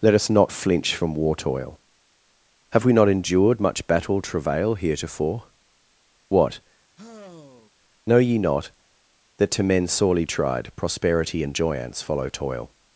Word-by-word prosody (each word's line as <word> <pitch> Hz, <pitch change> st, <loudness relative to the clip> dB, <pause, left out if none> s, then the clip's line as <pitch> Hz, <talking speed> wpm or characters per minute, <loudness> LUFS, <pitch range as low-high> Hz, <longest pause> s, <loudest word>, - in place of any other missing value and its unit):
Let 110 Hz, -1 st, +7 dB
us 105 Hz, +1 st, +2 dB
not 105 Hz, -2 st, +5 dB
flinch 85 Hz, -5 st, 0 dB
from 85 Hz, -2 st, -3 dB
war 80 Hz, 0 st, 0 dB
toil! 65 Hz, 0 st, -6 dB, 0.9 s
have 115 Hz, +1 st, +2 dB
we 125 Hz, -, +6 dB
not 110 Hz, -2 st, +6 dB
Endured 95 Hz, +4 st, +3 dB
much 95 Hz, -2 st, -1 dB
battle 85 Hz, +4 st, 0 dB
travail 95 Hz, +3 st, -2 dB
heretofore? 85 Hz, +2 st, -4 dB, 0.8 s
What, -, -, +2 dB, 1.5 s
know 120 Hz, +2 st, +6 dB
ye 120 Hz, -2 st, +4 dB
not 95 Hz, -, -1 dB, 0.7 s
that 100 Hz, -, +1 dB
to 100 Hz, -, +1 dB
men 95 Hz, -2 st, +2 dB
sorely 90 Hz, -1 st, +2 dB
tried 65 Hz, -4 st, -3 dB
Prosperity 80 Hz, -1 st, -1 dB
and 70 Hz, 0 st, -8 dB
joyance 70 Hz, -7 st, -3 dB
follow -, -, -4 dB
toil? 65 Hz, -3 st, -7 dB
90 Hz, 135 wpm, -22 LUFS, 80-105 Hz, 1.5 s, Let